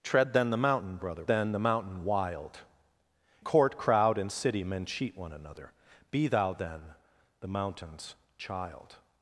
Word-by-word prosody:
Tread 130 0 +3
then 125 -1 +4
the 110 - 0
mountain, 120 -8 +1
brother, 85 -3 -8
then 110 -2 +2
the 100 - -2
mountain 105 -5 -1
wild! 95 -3 -3 0.8
Court, - - +4
crowd, 110 0 +4
and 100 0 -4
city, 105 -4 -1
men 95 0 -5
cheat 120 +6 -5
one 85 -4 -11
another; 75 0 -16 0.4
Be 150 +2 +2
thou 100 -8 +2
then 80 -2 -10 0.5
the - - -11
mountain's 95 -5 -7 0.2
child. 90 -5 -9
95 Hz, 150 wpm, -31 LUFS, 90-110 Hz, 0.8 s, then